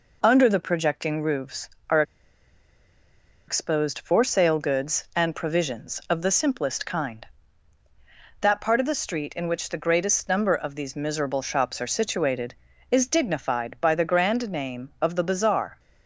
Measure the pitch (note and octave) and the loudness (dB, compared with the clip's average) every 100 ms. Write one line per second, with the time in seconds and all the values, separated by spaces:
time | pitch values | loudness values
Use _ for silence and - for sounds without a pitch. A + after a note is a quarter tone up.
0 | _ _ G#3+ C4 B3 G3 - E3+ D#3 D3 | _ _ 4 6 6 4 0 0 0 0
1 | D#3 D3+ D#3 C#3 C3+ - - - - D#3+ | -4 -2 0 -2 -4 -12 -14 -18 0 2
2 | D3+ _ _ _ _ _ _ _ _ _ | 2 _ _ _ _ _ _ _ _ _
3 | _ _ _ _ _ - - D3+ D3+ - | _ _ _ _ _ -8 -2 0 0 -4
4 | - F#3 B3+ G3+ E3+ D#3 D3 C3+ C#3+ - | 0 2 4 4 4 2 0 -2 -2 -6
5 | - F3 E3+ D#3 D#3+ E3+ E3 A#2 - - | -4 0 0 -2 -2 0 -2 -6 -10 -12
6 | - E3 F3+ - D4 B3+ C#3 - - F3 | -4 -2 0 0 0 0 -4 -4 -6 -4
7 | C#3 G#2+ - - _ _ _ _ _ _ | -4 -8 -20 -20 _ _ _ _ _ _
8 | - - - - G3+ G3+ - A#3 C4 D4 | -20 -20 -20 0 0 2 2 2 2 -2
9 | - E3 D3 - E3+ E3+ - D#3+ E3 E3+ | -4 -6 -4 -6 -4 -4 -4 -4 2 2
10 | G3 - - F#3+ G#3+ E3 D3 C#3+ C3+ D3+ | 2 -2 0 0 2 0 -2 -6 -8 -4
11 | D3 D3+ C#3 C#3 - C#3+ B2+ - B2 - | -4 -2 -2 -2 -2 -2 -2 -4 -6 -2
12 | A3 F#3+ D3 B2+ B2 - _ _ _ C4 | -2 0 0 -2 -6 -10 _ _ _ 0
13 | B3 E4 A#3+ D#3 - A#2+ A#2 - E3 D#3+ | 2 0 0 -2 -2 -2 -4 0 2 2
14 | E3 F3 F#3 A#3+ A#3 E3 C3+ B2 C3+ _ | 2 2 2 0 -2 -4 -6 -8 -12 _
15 | E3 F3 F3 F#3 G#3+ E3 F#2+ - _ _ | -2 0 -2 0 2 0 -2 -10 _ _